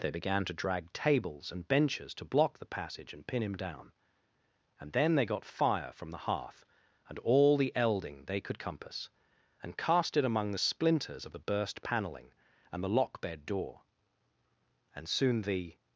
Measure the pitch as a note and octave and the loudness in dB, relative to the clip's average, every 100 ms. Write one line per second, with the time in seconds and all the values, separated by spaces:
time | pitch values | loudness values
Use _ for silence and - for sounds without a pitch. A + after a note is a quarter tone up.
0 | D#2 E2 F#2+ G2 F#2 E2 F#2 F2+ E2 - | -2 -2 0 0 0 -2 -2 -2 -4 -2
1 | D3+ C#3 F#2 D2 - F2+ F2 C#3 D3+ - | 2 2 2 -8 -8 -8 2 4 4 0
2 | C#2 - D#2+ C3+ D#3 - - - E2 - | -8 -12 0 2 2 0 -8 -6 -6 -10
3 | D2+ D2 - B2 G#2 F#2 F#2 C#2+ A#1 _ | -12 -14 -6 -2 -2 -2 -6 -8 -16 _
4 | _ _ _ _ _ _ _ _ D2+ A#2+ | _ _ _ _ _ _ _ _ -2 2
5 | D#3+ D#3 G#2+ G#2 - - C#3 G2 C2 - | 4 4 2 -2 -6 0 2 2 -2 -10
6 | E2 E2+ - E2+ B1 - _ _ _ _ | -10 -6 -2 -2 -4 -16 _ _ _ _
7 | - - A2 C3+ C#3+ D3 C3+ B2 A#2 G2+ | -12 -4 4 6 6 6 2 2 2 2
8 | D2+ C#2 C#2 G2 - - - D2+ - - | -2 -10 -4 -4 -4 -6 -6 -6 -12 -12
9 | - _ _ _ _ _ - - - F3 | -12 _ _ _ _ _ -10 -4 2 2
10 | - D3+ C3 A2 G#2 G2 - - E3 E3 | 4 2 2 2 0 -2 -4 2 2 2
11 | - C#2 D2+ D#2+ F2 G#2 G2+ - - A#2 | 0 -10 -10 -8 -2 0 0 -6 -2 -2
12 | F#2+ C2+ B1 _ _ _ _ F2+ F#2+ A#2 | -2 -8 -16 _ _ _ _ -4 2 2
13 | B2+ - F2+ E2 D2+ G2 D2 - _ _ | 2 -4 -8 -8 -4 -4 -4 -10 _ _
14 | _ _ _ _ _ _ _ _ _ C#2+ | _ _ _ _ _ _ _ _ _ -12
15 | E2 - C3+ A#2 G2+ F#2+ F2 - _ | -6 0 2 2 0 -2 -4 -12 _